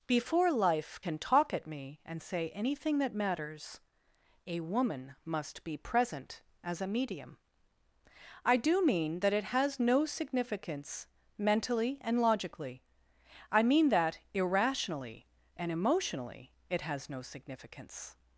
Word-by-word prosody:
Before 270 Hz, +9 st, +3 dB
life 175 Hz, -, +1 dB
can 165 Hz, -4 st, -5 dB
talk 285 Hz, -, +4 dB
at -, -, -3 dB
me 145 Hz, -1 st, -11 dB
and 165 Hz, -1 st, -9 dB
say 165 Hz, -3 st, -4 dB
anything 285 Hz, +7 st, -1 dB
that 270 Hz, -5 st, 0 dB
matters 165 Hz, -7 st, -4 dB, 0.7 s
a 170 Hz, -1 st, -4 dB
woman 165 Hz, -, -2 dB
must 155 Hz, -2 st, -5 dB
be 160 Hz, -2 st, -6 dB
present 165 Hz, -, -1 dB, 0.2 s
as 175 Hz, +1 st, -5 dB
a 190 Hz, -, -2 dB
medium. 240 Hz, +6 st, -4 dB, 1.1 s
I 245 Hz, +1 st, +6 dB
do 340 Hz, +9 st, +3 dB
mean 170 Hz, -, +2 dB
that 200 Hz, +1 st, +3 dB
it 210 Hz, 0 st, +1 dB
has 270 Hz, +4 st, +1 dB
no 250 Hz, +5 st, +4 dB
significance 245 Hz, -, -4 dB, 0.3 s
mentally 225 Hz, +5 st, +1 dB
and 235 Hz, 0 st, +1 dB
logically; 180 Hz, -, 0 dB, 0.7 s
I 215 Hz, +2 st, +6 dB
mean 290 Hz, +4 st, +6 dB
that 165 Hz, -1 st, +3 dB
irrationally 185 Hz, -, 0 dB, 0.3 s
and 170 Hz, -1 st, -4 dB
emotionally 165 Hz, -, -1 dB, 0.2 s
it 175 Hz, -1 st, -1 dB
has 145 Hz, -2 st, -5 dB
no 135 Hz, -3 st, -7 dB
significance. 130 Hz, -, -13 dB
195 Hz, 130 wpm, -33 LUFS, 155-250 Hz, 1.1 s, I